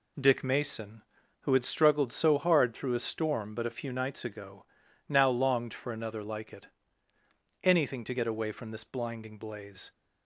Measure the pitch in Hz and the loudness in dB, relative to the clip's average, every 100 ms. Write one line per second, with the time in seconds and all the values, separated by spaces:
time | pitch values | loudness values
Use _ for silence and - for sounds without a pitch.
0 | _ - 135 131 131 139 143 - 104 110 | _ 2 4 4 2 0 0 -4 -6 -14
1 | _ _ _ _ - 131 - - 151 147 | _ _ _ _ 2 2 2 6 6 6
2 | 127 - 160 143 175 160 123 - 135 123 | 0 2 2 2 4 4 4 0 -2 0
3 | - - 156 127 104 107 117 - 139 127 | 0 -2 -2 -2 -4 -4 -4 -4 -6 -4
4 | 131 - 120 104 98 98 _ _ _ _ | -4 -4 -8 -8 -14 -16 _ _ _ _
5 | - 143 135 123 131 123 120 - 123 113 | 0 4 4 4 2 2 -2 -10 -8 -6
6 | 113 107 104 110 110 101 - _ _ _ | -6 -6 -6 -8 -8 -16 -18 _ _ _
7 | _ _ _ _ _ _ 185 180 139 127 | _ _ _ _ _ _ 2 2 0 -4
8 | 113 123 117 110 107 104 113 110 - 127 | -4 -2 -2 0 -4 -4 -8 -8 -8 -6
9 | 117 113 107 104 110 107 101 95 - _ | -4 -6 -12 -10 -10 -10 -10 -12 -14 _
10 | _ _ | _ _